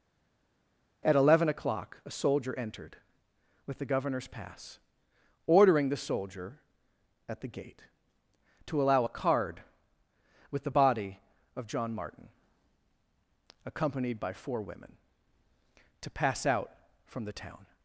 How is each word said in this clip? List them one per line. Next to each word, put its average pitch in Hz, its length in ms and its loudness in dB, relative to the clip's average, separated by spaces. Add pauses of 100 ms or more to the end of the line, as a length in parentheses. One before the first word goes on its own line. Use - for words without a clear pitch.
(1040)
At 151 100 6
eleven 156 340 6
o'clock 113 560 -6
a 147 40 -12
soldier 139 480 -2
entered 104 380 -10 (720)
with 139 120 -6
the 139 80 -6
governor's 131 420 -2
pass - 500 -14 (680)
ordering 165 440 8
the 135 80 -2
soldier 98 640 -6 (680)
at 113 140 -8
the 127 60 -8
gate - 340 -12 (840)
to 151 160 -2
allow 135 220 4
a 117 60 0
card 117 540 0 (920)
with 143 100 -4
the 143 80 -4
body 117 500 2 (380)
of 117 100 -8
John 117 280 -4
Martin, - 340 -10 (1400)
accompanied 127 560 -4
by 95 140 -4
four 123 260 -6
women, - 360 -12 (1040)
to - 80 -10
pass - 340 -2
out 123 260 0 (360)
from 117 180 -8
the 104 80 -6
town. 95 380 -16 (140)